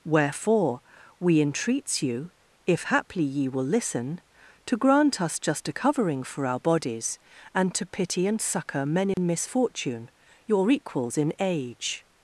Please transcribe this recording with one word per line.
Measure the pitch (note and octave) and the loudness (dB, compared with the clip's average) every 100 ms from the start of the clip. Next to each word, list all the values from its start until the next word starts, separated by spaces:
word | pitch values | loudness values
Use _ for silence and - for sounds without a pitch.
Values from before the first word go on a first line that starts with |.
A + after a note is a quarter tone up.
Wherefore | D#3+ D#3 C#3+ - - A3 D#3+ A#2+ _ - - _ | 4 2 2 -2 2 2 2 -2 _ -20 -20 _
we | F3+ D#3+ | 4 4
entreats | D3 C#3+ - C4+ - - | 4 0 -2 -2 -2 -4
you, | C3+ A#2+ E3 _ _ _ | -2 -4 -8 _ _ _
if | - E3+ | 0 0
haply | - C#4 - G3 | 2 -2 0 -2
ye | C#3+ C#3+ C3 | 0 0 -2
will | C3 | -2
listen, | C3 A3+ - - B2 F3 _ _ - _ | 0 0 0 -4 -4 -8 _ _ -20 _
to | - A3+ | -4 2
grant | C4 C#4 D4+ - | 4 6 4 2
us | E3+ - | -2 -2
just | - D3+ - | -2 -2 -4
a | |
covering | - C4 D4+ F#3+ C3+ | -2 0 2 0 -2
for | B2+ - C3+ | -6 -4 -4
our | B2+ | 0
bodies, | E3+ E3 C#3+ A2+ - - _ - - | 2 2 0 -6 -8 -10 _ -20 -4
and | F#3+ F#3 - | 0 0 -2
to | F3 | -6
pity | - F3 - F#3+ | -4 -2 0 0
and | G#3+ | 0
succour | - F3+ - C#3+ C#3 | -2 -4 -4 -4 0
men | E3+ G3 | 0 0
in | F#3 F3+ | 0 0
misfortune, | E3 - B3+ B3+ - C#3+ A#2 A#2 _ _ _ - | -2 -2 0 0 -2 -6 -6 -10 _ _ _ 0
your | G3+ F#3+ | 2 4
equals | C#4+ - C#3+ A#2+ D3+ | 2 0 -4 -2 0
in | D3+ - | 0 0
age. | F#3+ E3 B2 A#2 - - _ _ | -2 -2 -4 -8 -8 -8 _ _